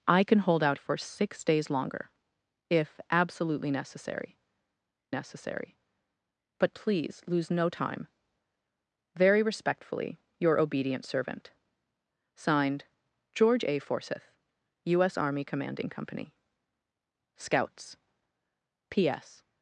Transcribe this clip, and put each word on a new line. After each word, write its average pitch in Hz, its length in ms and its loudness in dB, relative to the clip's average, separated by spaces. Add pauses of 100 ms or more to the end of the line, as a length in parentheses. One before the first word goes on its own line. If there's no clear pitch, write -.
I 180 160 6
can 214 160 6
hold 165 240 4
out 143 160 2
for 147 220 -6
six - 460 -6
days 156 260 2
longer, - 420 -4 (580)
if 160 300 0 (100)
absolutely 165 640 0
necessary - 680 -6 (720)
necessary, - 680 -8 (840)
but 180 140 2
please - 540 -2
lose 170 240 0
no 170 180 0
time. - 380 -4 (1080)
Very 196 260 6
respectfully, - 720 -4 (200)
your 160 220 4
obedient 135 440 -2
servant, - 460 -6 (880)
(Signed) 143 480 0 (500)
GEORGE 226 320 4
A. 147 140 0
FORSYTH, - 560 -8 (480)
U 175 180 2
S 185 160 0
Army, 143 260 -2
Commanding 135 460 -6
Company. - 440 -10 (1000)
Scouts - 640 -4 (920)
P 175 180 2
S - 360 -6 (180)